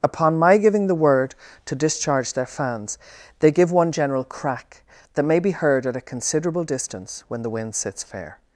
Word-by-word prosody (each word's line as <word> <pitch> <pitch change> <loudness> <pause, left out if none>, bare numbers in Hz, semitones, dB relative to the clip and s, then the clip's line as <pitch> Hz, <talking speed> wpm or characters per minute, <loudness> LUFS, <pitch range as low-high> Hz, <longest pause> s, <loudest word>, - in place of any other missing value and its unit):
Upon 160 +2 +2
my 180 +4 +8
giving 210 -2 +3
the 180 -2 +1
Word 135 -4 +3 0.3
to 150 - -6
discharge 150 -3 0
their 130 -1 -3
Fans, 120 -5 -6 0.4
they 155 - +6
give 180 +3 +3
one 170 -2 +3
general 140 -4 -1
Crack 130 - -8 0.3
that 145 - 0
may 160 +3 +3
be 195 +2 0
heard 145 -6 +1
at 130 0 -3
a - - -8
considerable 155 +8 -2
distance 130 - -7
when 120 -1 -8
the 115 - -5
Wind 110 -1 -7
sits - - -4
fair. - - -13
150 Hz, 190 wpm, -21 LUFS, 130-165 Hz, 0.4 s, my